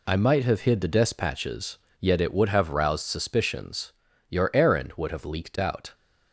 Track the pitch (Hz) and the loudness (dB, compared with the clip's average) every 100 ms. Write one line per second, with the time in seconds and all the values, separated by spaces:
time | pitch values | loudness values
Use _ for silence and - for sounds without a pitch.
0 | - 95 117 147 123 110 127 110 87 107 | 0 2 4 2 2 2 2 2 2 2
1 | 117 - 87 69 - 57 - - _ _ | 2 0 -4 -4 -8 -8 -10 -14 _ _
2 | 90 90 85 92 110 101 82 73 76 76 | 0 2 2 2 2 2 2 0 0 0
3 | - 85 - 117 - 65 50 - - _ | -4 -8 -2 -2 -2 -6 -10 -12 -14 _
4 | _ _ _ 87 92 131 160 82 65 - | _ _ _ -2 2 4 4 4 -2 -6
5 | 78 80 - 80 - - 92 - - _ | -6 -6 -6 -8 -6 -4 -4 -4 -16 _
6 | _ _ _ | _ _ _